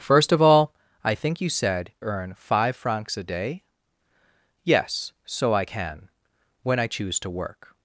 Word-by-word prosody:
First 145 +3 +6
of 170 -2 +5
all, 155 -1 +8 0.3
I 110 - +2
think 155 - -3
you 180 - -1
said 90 - -1
earn 95 -4 -5
five 115 +5 +1
francs 110 -3 -4
a 100 - -7
day?" 95 - -6 1.0
"Yes, - - +2
so - - -1
I - - +2
can, - - -8 0.5
when 130 -1 +1
I 115 -1 +1
choose 95 -5 -2
to 95 - -8
work." 90 -1 -9
110 Hz, 160 wpm, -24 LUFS, 95-150 Hz, 1.0 s, all